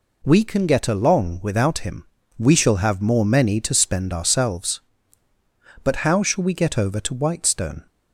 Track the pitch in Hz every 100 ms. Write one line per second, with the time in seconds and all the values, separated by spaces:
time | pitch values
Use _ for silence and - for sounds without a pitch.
0 | _ _ 131 185 220 202 180 131 - 104
1 | 127 175 87 87 104 101 143 - - -
2 | - _ _ - 113 165 - 98 107 95
3 | 104 120 104 135 113 107 - - - 92
4 | 92 87 80 - 120 87 - - _ _
5 | _ _ _ _ _ _ - - - -
6 | 156 185 202 - 180 180 165 - 98 107
7 | - 123 147 170 - - 82 73 - _
8 | _